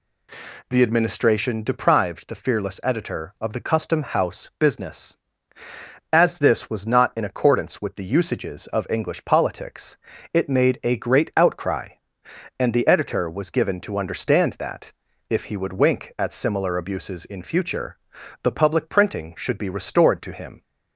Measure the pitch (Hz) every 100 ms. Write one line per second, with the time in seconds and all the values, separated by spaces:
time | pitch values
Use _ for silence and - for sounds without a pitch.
0 | _ _ _ - - - _ 127 117 117
1 | 110 - 120 107 - 110 110 - - 147
2 | 92 82 - 110 - 110 98 - 127 117
3 | - 87 78 _ 110 113 - 160 - 160
4 | 139 107 90 - - _ 151 - 87 -
5 | - - _ _ _ - - - - -
6 | _ 160 170 - 143 113 - 107 101 123
7 | 123 - 104 - 147 123 82 - 196 -
8 | 95 139 170 110 85 73 - 113 98 113
9 | 90 87 - 156 131 - - - - -
10 | - - - 170 - 131 127 127 120 117
11 | 117 135 160 - 170 - 92 73 53 _
12 | _ _ - - - _ 123 120 151 175
13 | - 104 85 90 98 127 101 92 - 101
14 | 95 92 - 156 156 - 67 50 - _
15 | _ _ _ 110 - 101 92 95 151 131
16 | - - 95 - 120 101 95 90 90 95
17 | - 90 - 95 - 170 175 85 58 -
18 | _ - - - 123 120 151 156 - -
19 | 202 92 80 - - 107 98 95 - -
20 | 156 90 - 80 78 53 _ _ _